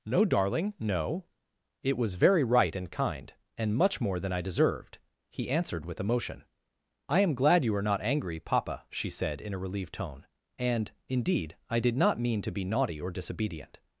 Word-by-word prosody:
"No, 205 +5 +3
darling, 165 - +1
no; 110 - -2 0.6
it 135 +1 +2
was 110 -6 -1
very 170 - +6
right 125 -2 +4
and 90 -2 -5
kind, - - -3 0.2
and 110 -2 -1
much 190 +3 +3
more 95 -6 0
than 95 +1 -4
I 90 - -1
deserved," 95 -1 0 0.3
he - - -5
answered 130 - -1
with 85 -1 -8
emotion. 120 +5 -1 0.6
"I 180 - +3
am 190 -7 +4
glad 145 +6 +5
you 110 -4 +1
are 100 - -1
not 100 -1 +1
angry, 110 - -1
papa," - - -2
she - - -3
said 75 -1 0
in 105 -2 -6
a 95 - -4
relieved 95 0 -5
tone, 75 -6 -7 0.3
"and, 120 -3 0 0.2
indeed, 115 -10 0
I 115 - +2
did 120 0 +2
not - - +4
mean 120 -3 0
to - - -4
be 100 -2 -4
naughty 110 - 0
or 90 +4 -4
disobedient." 90 - -4
105 Hz, 190 wpm, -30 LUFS, 90-125 Hz, 0.6 s, very